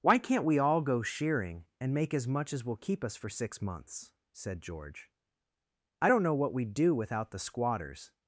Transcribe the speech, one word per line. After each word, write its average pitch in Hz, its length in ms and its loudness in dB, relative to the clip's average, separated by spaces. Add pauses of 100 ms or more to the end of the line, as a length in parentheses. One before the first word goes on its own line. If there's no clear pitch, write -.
'Why 208 140 8
can't 247 280 0
we 156 120 6
all 147 240 4
go 127 220 2
shearing, 104 600 -2 (140)
and 131 140 -2
make 147 180 0
as 135 160 -2
much 139 260 -2
as 127 120 -6
will 117 220 -4
keep 196 160 -2
us 113 120 -6
for - 140 -10
six - 320 -6
months?' - 520 -8 (180)
said 95 280 -8
George. 78 520 -12 (880)
'I 175 80 6
don't 233 160 6
know 160 120 2
what 139 180 0
we'd 117 200 -2
do 156 220 4
without 110 380 -2
the 95 60 -8
squatters.' 104 760 -4 (140)